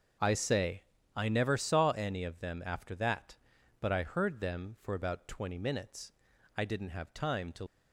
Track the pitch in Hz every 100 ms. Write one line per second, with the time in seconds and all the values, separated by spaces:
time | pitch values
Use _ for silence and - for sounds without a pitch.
0 | _ _ 104 107 - 110 87 92 _ _
1 | _ - 110 113 123 139 - 156 156 107
2 | 101 95 87 85 87 85 90 85 - 90
3 | 117 107 - - _ _ _ _ 107 95
4 | 85 175 202 127 92 87 92 113 - 95
5 | 90 85 - - 95 87 113 131 90 -
6 | - _ _ _ _ - 104 107 95 87
7 | 80 - 156 117 87 - 92 _ _